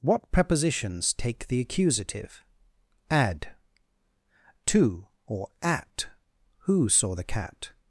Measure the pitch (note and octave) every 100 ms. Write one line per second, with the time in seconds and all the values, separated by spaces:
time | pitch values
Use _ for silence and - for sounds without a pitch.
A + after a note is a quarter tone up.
0 | B2+ A3+ _ F3+ F3 D#3+ D#3+ - G2+ F2+
1 | - - A#2+ A#2 - B2 B2 - F#3 G#2+
2 | F#2+ - F#2+ - _ _ _ _ _ _
3 | _ D#3 A2+ D#2 - - _ _ _ _
4 | _ _ _ _ _ _ - G#3+ B2+ F2
5 | F#2+ _ - G2+ G2 _ E3+ D#3+ - -
6 | - _ _ _ _ _ - F#3+ A2+ -
7 | G2 F#2 - A2+ - _ - _ _